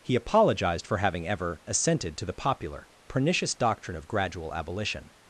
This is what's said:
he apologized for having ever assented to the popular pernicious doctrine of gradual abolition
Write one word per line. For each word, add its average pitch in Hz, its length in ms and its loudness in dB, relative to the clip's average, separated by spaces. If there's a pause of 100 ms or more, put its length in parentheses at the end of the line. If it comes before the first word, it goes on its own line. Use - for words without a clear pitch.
he 127 120 2
apologized 110 720 4
for 104 100 0
having 90 300 0
ever 87 400 -2
assented 113 500 0
to - 80 -6
the 90 80 -4
popular - 560 -6 (180)
pernicious 135 480 0
doctrine 107 420 0
of 76 100 -10
gradual 92 460 -2
abolition 85 560 -6 (200)